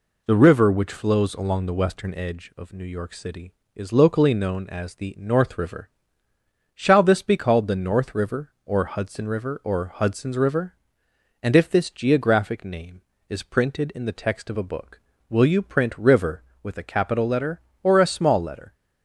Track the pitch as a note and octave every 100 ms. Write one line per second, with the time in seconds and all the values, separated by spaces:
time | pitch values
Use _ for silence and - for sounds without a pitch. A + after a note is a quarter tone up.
0 | _ _ - G#2+ D3+ C3 G#2+ G2 G2 -
1 | G#2+ G#2+ G2+ - F#2+ F#2+ F#2 F2+ F#2 -
2 | F#2+ F2 F2+ E2+ - - F2 F#2+ F2+ F2+
3 | E2+ - F#2 F2 F2 _ _ - G2 A#2+
4 | D#3+ D#3 D3+ A2+ F#2+ F#2 F#2+ F2+ F2 -
5 | G2 - G2+ B2 B2+ - E2+ - - _
6 | _ _ _ _ _ _ _ _ - G3
7 | F#3 F#3+ - G3+ B2 A#2 G#2 F#2+ F2+ A2
8 | C3 G#2+ G#2 B2+ D3 _ - G2+ F2+ -
9 | G2+ - G#2+ A2 B2+ C#3+ - F#2 F2+ -
10 | G#2 - C3+ B2+ C3+ D#3 F3+ _ _ _
11 | _ _ _ _ A#2+ C#3+ D#3+ F3+ - -
12 | B2 D3 A#2 A2 G2+ A2+ F#2+ E2+ F2 F#2
13 | _ _ _ G2+ - - B2+ - D3 -
14 | A#2 - A2+ G#2+ - A2 F#2+ D#2+ - -
15 | _ _ _ A2+ C3+ F#3+ F#3+ - B2 -
16 | A2+ B2 E2+ D#2 _ _ G#2 F#2 - G#2
17 | G2 A#2 A#2 B2 C#3+ E3 _ _ F#3 F#3+
18 | F3+ - D#3+ G#2 D#2+ C2+ - _ _ _